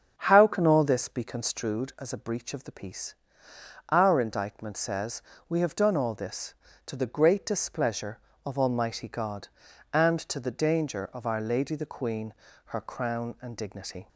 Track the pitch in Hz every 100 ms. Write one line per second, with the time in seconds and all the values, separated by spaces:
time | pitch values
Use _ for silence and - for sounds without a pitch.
0 | _ _ - 196 214 220 165 156 143 123
1 | - - 117 117 - - 113 107 131 -
2 | 135 117 120 117 - 131 - - 92 -
3 | - - _ _ - - - - - 165
4 | 196 156 113 107 101 - 110 98 - 98
5 | 110 - - - _ 170 175 - 208 170
6 | 120 107 92 - - _ _ - - 131
7 | 123 - 160 196 - 202 - - 127 107
8 | 104 110 _ _ 143 131 131 120 117 -
9 | 110 - 110 101 - _ - - _ 151
10 | 165 165 - 143 127 156 156 165 151 101
11 | 98 127 117 110 110 120 143 151 151 -
12 | 120 110 110 - - - _ 113 - -
13 | 120 117 120 - 123 113 104 101 - 90
14 | 98